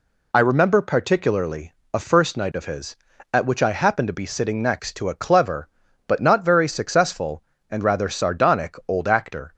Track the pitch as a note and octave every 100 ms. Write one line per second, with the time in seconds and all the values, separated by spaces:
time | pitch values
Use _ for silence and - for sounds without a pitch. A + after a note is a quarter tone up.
0 | _ _ _ A#2+ A#2+ C3+ F#3 G#3 G3 C3+
1 | - F#3 C3 G#2 E2+ D#2 E2 _ _ A2+
2 | - E3 D#3+ A#2+ F#2+ F2 - D2 C#2+ -
3 | _ _ - B2+ B2+ B2 A#2 G2+ F#3+ G#3
4 | A2 F#2 F#2+ - A2 A2 A#2+ G2+ - -
5 | F#2+ E2 - F3+ A2 D2+ - _ _ _
6 | - G#2 B2 G#3+ F3 F3 D#3 - - E3
7 | - - E2 D2+ _ _ _ G#2+ G#2 G2+
8 | G2 - F2+ F2 B2 A#2+ D#2 - - F#2
9 | F2 A2 - D#2 C2+